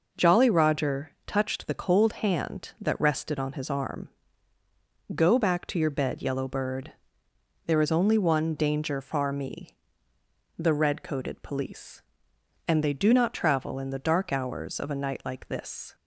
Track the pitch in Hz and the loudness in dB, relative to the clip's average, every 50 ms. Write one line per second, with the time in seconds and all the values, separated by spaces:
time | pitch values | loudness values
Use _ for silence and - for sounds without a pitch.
0 | _ _ _ - - 170 180 220 262 254 185 165 156 156 156 147 156 143 139 135 | _ _ _ 2 4 6 6 6 6 6 6 6 4 4 4 2 0 -2 -2 -2
1 | 147 - _ _ _ - - 202 214 - - - - - - - - - 175 202 | -6 -10 _ _ _ -2 0 0 0 0 -4 -8 -4 -6 -6 -4 2 2 4 4
2 | 220 220 - - - 202 185 143 - - - 180 - - - _ 202 165 - - | 4 4 2 0 0 0 2 0 -2 -4 -6 -10 -12 -14 -16 _ -4 -4 -2 2
3 | 151 151 143 - - - 151 139 135 139 135 147 131 - 139 139 135 - - - | 2 0 0 0 -4 -4 -4 -4 -4 -4 -6 -8 -6 -4 -4 -4 -2 -4 -6 -8
4 | - - _ _ _ _ _ _ _ _ _ _ _ _ _ _ _ _ _ _ | -10 -12 _ _ _ _ _ _ _ _ _ _ _ _ _ _ _ _ _ _
5 | _ - 175 139 165 170 226 254 175 156 180 175 - - - 175 156 156 139 147 | _ -10 0 2 4 4 4 4 2 0 0 -2 -4 -4 -2 -2 -2 0 0 0
6 | 139 127 131 - 135 135 131 131 135 131 - 135 131 127 131 131 131 - - _ | -2 -2 -2 -4 -4 -4 -4 -4 -4 -4 -4 -4 -4 -2 -4 -6 -8 -12 -18 _
7 | _ _ _ _ _ _ _ _ _ _ _ _ _ - 165 156 151 147 160 165 | _ _ _ _ _ _ _ _ _ _ _ _ _ 0 2 2 4 4 2 2
8 | 190 208 220 220 190 170 160 156 156 165 156 - 156 147 151 151 151 - 147 135 | 4 4 4 4 4 2 2 2 2 0 0 0 0 0 0 0 -2 -2 -4 -6
9 | 139 _ - 147 143 139 139 143 139 - - - - - _ _ _ _ _ _ | -6 _ -2 -2 -2 -2 -2 -4 -6 -6 -8 -10 -14 -18 _ _ _ _ _ _
10 | _ _ _ _ _ _ _ _ _ _ _ - 160 170 151 147 151 147 147 151 | _ _ _ _ _ _ _ _ _ _ _ 0 0 2 2 4 2 0 0 -2
11 | - - 156 135 123 - - _ - - 143 135 - 208 - - - - - - | -4 -6 -6 -4 -4 -6 -8 _ -8 -6 -4 -4 -4 -6 -8 -14 -18 -20 -20 -20
12 | _ _ _ _ _ _ _ _ _ _ _ _ _ - 160 156 147 147 143 139 | _ _ _ _ _ _ _ _ _ _ _ _ _ 0 2 2 2 2 0 2
13 | 196 214 240 254 247 - - - - 160 143 135 - 170 135 135 135 135 135 131 | 4 4 6 6 4 0 -2 0 2 2 2 2 0 -4 -6 -4 -4 -4 -6 -4
14 | _ 160 160 185 190 - 135 135 131 127 - 80 80 82 - - - 147 143 139 | _ 0 0 0 0 -2 -4 -2 -2 -4 -4 -6 -6 -8 -6 -6 -4 -4 -2 -2
15 | 139 135 135 - - 131 131 - - _ 131 - - - - - - - - _ | -2 -4 -4 -6 -6 -8 -8 -8 -8 _ -6 -6 -6 -10 -14 -14 -16 -18 -20 _
16 | _ | _